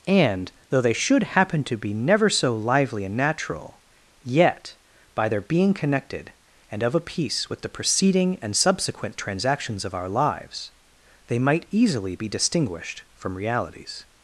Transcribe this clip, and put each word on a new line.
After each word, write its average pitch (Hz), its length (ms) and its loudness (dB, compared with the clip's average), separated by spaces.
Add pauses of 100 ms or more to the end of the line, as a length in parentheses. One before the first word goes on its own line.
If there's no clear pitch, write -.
And, 120 440 2 (180)
though 131 120 4
they 117 120 4
should 269 300 2
happen 180 420 2
to 120 120 -4
be 104 160 -4
never 190 360 4
so 123 260 2
lively 113 500 0
and 98 100 -4
natural, 131 680 -4 (420)
yet, 131 520 2 (380)
by 110 160 0
their 104 140 0
being 185 320 2
connected, - 600 -4 (380)
and 107 120 -4
of 120 120 0
a 165 60 4
piece - 500 -6
with - 120 -8
the 104 80 -10
preceding 185 720 2
and 104 140 -6
subsequent - 600 -2
transactions 104 680 -4
of 92 80 -6
our 92 160 -6
lives, 113 640 -4 (560)
they 120 120 0
might 139 320 2
easily 135 440 2
be 107 160 -6
distinguished 101 760 -2 (120)
from 95 200 -6
realities. 101 680 -6 (180)